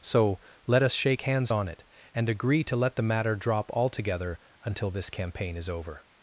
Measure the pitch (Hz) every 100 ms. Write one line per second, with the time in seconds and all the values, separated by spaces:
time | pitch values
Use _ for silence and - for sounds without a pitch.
0 | - 123 107 98 - - - 123 131 -
1 | 139 131 135 135 120 110 95 - - -
2 | - 117 113 104 123 151 151 123 123 -
3 | 113 110 110 107 117 107 - 120 123 -
4 | 101 90 90 82 - - - 98 101 95
5 | - - 90 - 92 85 87 85 78 76
6 | - _